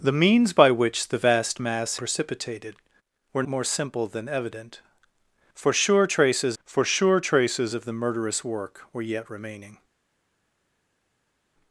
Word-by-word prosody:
The 135 - +2
means 200 - +4
by 175 -7 +8
which 120 -1 -1
the 125 - -3
vast 120 0 +2
mass 115 -1 -3
precipitated 110 -3 -6 0.6
were 135 - -1
more 135 -2 -4
simple 125 -4 -3
than 110 +3 -10
evident, 115 -5 -8 0.7
for - - 0
sure 200 -1 +4
traces 130 -6 +1
for 135 - -1
sure 190 +5 +3
traces 125 -6 0
of 120 0 -7
the 115 - -7
murderous 115 -2 -3
work 110 -5 -9
were 125 - -9
yet 110 0 -7
remaining. 105 -1 -14
120 Hz, 135 wpm, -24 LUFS, 115-135 Hz, 0.7 s, by